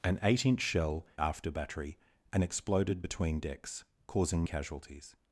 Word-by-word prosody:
An 90 Hz, 0 st, +3 dB
eight 125 Hz, +2 st, +6 dB
inch 125 Hz, -2 st, +5 dB
shell 80 Hz, -1 st, +1 dB
after 75 Hz, 0 st, -1 dB
battery 75 Hz, +2 st, -6 dB, 0.4 s
and 95 Hz, -, +4 dB
exploded 95 Hz, +2 st, +1 dB
between 85 Hz, -3 st, -2 dB
decks, 70 Hz, -, -7 dB, 0.2 s
causing 85 Hz, 0 st, +2 dB
casualties. 70 Hz, -3 st, -7 dB
85 Hz, 135 wpm, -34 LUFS, 80-95 Hz, 0.4 s, eight